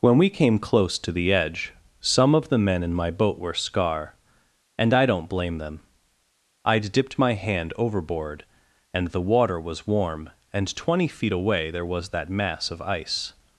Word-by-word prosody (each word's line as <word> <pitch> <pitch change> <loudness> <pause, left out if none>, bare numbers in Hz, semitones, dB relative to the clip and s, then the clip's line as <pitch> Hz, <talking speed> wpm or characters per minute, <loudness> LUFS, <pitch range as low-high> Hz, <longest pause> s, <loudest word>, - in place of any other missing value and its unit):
When 120 +1 +7
we 190 +5 +6
came 140 - +4
close 95 -3 +2
to - - -6
the 90 +2 +1
edge 85 -4 0 0.3
some 130 +3 +5
of 155 - +3
the 135 - +3
men 95 -5 +2
in 85 -1 -3
my 85 -1 -1
boat 100 +4 +1
were - - -6
scar, 80 -1 -2 0.6
and 115 +3 +4
I 130 +1 +7
don't 90 -10 0
blame 90 -3 -3
them. 75 0 -11 0.8
I'd 110 -2 +2
dipped 135 +5 0
my 125 -3 +4
hand 95 -5 -3
overboard 85 -9 -4 0.5
and 90 -1 -1
the 90 - -3
water 110 -2 +3
was 80 -1 -9
warm 85 -7 -2 0.2
and 95 -3 -3
twenty 170 0 +1
feet 110 -7 -3
away 90 -3 0
there 85 +1 -5
was 90 +1 -5
that 90 - -5
mass 100 +1 -2
of - - -10
ice! - - -3
95 Hz, 180 wpm, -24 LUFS, 85-115 Hz, 0.8 s, When